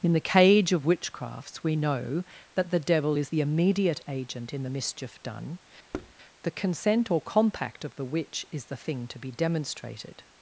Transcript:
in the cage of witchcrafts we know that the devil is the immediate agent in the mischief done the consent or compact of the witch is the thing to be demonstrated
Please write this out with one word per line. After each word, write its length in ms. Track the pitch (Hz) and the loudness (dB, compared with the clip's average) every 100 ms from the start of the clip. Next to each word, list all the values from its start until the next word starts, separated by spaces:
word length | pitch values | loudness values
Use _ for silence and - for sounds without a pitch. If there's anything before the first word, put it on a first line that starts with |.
in 100 | 170 | 4
the 60 | 165 | 2
cage 520 | - 185 185 208 180 | 4 8 8 8 4
of 120 | 175 | 0
witchcrafts 800 | 135 175 - - 117 117 - - | 2 0 -2 -8 -10 -10 -14 -6
we 120 | 160 | -2
know 480 | 156 151 135 120 151 180 - - | 0 0 -2 -2 -4 -6 -16 -6
that 160 | - 180 | -4 0
the 80 | 175 | 0
devil 380 | 147 160 147 147 | 2 2 4 0
is 140 | 143 | 0
the 140 | 160 | 0
immediate 580 | 147 156 180 196 190 151 - | 2 2 2 4 0 -2 -6
agent 460 | 135 127 123 120 | -8 -8 -10 -8
in 80 | 139 | -6
the 80 | 131 | -4
mischief 560 | 135 - - 127 - | -4 -6 -8 -14 -10
done 360 | 123 110 120 175 _ - - - - - - _ | -10 -8 -10 -12 _ -20 -10 -10 -10 -20 -20 _
the 100 | 170 | -6
consent 600 | - 190 170 214 226 233 | -2 -2 0 2 2 2
or 100 | 165 | 0
compact 640 | - 214 220 - 117 - | 2 4 4 0 -8 -6
of 100 | 143 - | -10 -8
the 80 | |
witch 400 | 131 160 - - - | -4 -4 -4 -10 -8
is 140 | 147 | -10
the 120 | - 127 | -8 -10
thing 300 | - 135 120 | -6 -6 -8
to 100 | 120 | -10
be 120 | 131 | -12
demonstrated 920 | 123 165 165 147 - 113 110 - - - - | -2 0 0 -4 -8 -12 -12 -14 -18 -20 -20